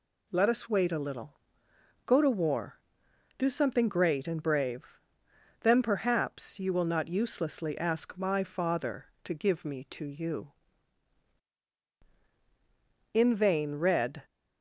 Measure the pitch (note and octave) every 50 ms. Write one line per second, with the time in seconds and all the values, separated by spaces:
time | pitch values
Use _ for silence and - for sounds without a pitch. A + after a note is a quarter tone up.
0 | _ _ _ _ _ _ G3 F3 F#3+ A3 A#3 - - - A3 G3 F#3 E3+ F3 D3+
1 | C#3+ C#3+ C3+ B2+ A2+ - _ _ _ _ _ _ _ _ _ _ _ _ _ _
2 | _ - A#3+ C#4+ D4+ C#4 A#3 F#3+ E3+ D#3 C#3 A#2 G2+ - - _ _ _ _ _
3 | _ _ _ _ _ _ _ - C4 C4+ B3+ - D4 C4+ - A#3+ A#3 G#3+ - F3
4 | F3+ E3+ D3 C3+ C3+ E3+ E3 D#3+ - D#3+ D3+ D3 C#3 B2+ A#2+ C3 - - - _
5 | _ _ _ _ _ _ _ _ _ _ _ _ - A3+ A#3+ B3+ A#3+ A3+ G#3 E3+
6 | - A#3+ A#3+ G3+ C3+ - _ - - - - - F#3+ F#3+ F3 F3+ F3 E3 E3 E3
7 | D3+ - E3+ G3 A#3 A3+ - - E3+ D#3 - - E3 D#3 - - E3 F3 D#3+ D#3
8 | - - - F3+ F#3+ F#3 G3 G3 F#3+ - - - E3+ E3 E3+ E3 - A#2+ G2+ A#2
9 | - _ _ _ _ - E3+ D3+ - G3+ F3+ - - D3+ C#3 C3 C3+ _ - -
10 | D3 D3 C#3 C#3+ E3 E3 D#3+ G#2+ A#2 C#3+ _ _ _ _ _ _ _ _ _ _
11 | _ _ _ _ _ _ _ _ _ _ _ _ _ _ _ _ _ _ _ _
12 | - - _ _ _ _ _ _ _ _ _ _ _ _ _ _ _ _ _ _
13 | _ _ - A3 A#3+ B3 A#3 G3 G#3+ G3+ F3 D3+ D3+ D3 C#3+ D3 D#3+ F#3 F3+ C3+
14 | A#2 C3 C#3+ C#3 - _ _ _ _ _ _ _